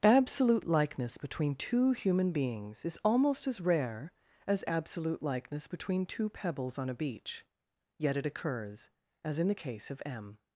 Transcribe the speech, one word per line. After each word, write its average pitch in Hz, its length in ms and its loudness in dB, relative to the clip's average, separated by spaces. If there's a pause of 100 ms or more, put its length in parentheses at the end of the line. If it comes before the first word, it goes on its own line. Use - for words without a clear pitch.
Absolute 240 600 6
likeness 151 520 0
between 147 360 -2
two 247 380 2
human 185 400 2
beings 117 520 -2
is 165 220 -4
almost 262 400 4
as 247 160 -4
rare 143 500 0 (360)
as 202 180 0
absolute 165 560 -2
likeness 147 460 -4
between 185 400 -2
two 220 200 -2
pebbles 139 520 -4
on 131 100 -2
a 127 60 -4
beach, 123 500 -6 (540)
yet 143 180 2
it 135 80 -4
occurs, 117 640 -6 (340)
as 151 140 -2
in 170 100 2
the 202 60 2
case 123 380 -8
of 139 120 -8
M. 107 360 -8 (160)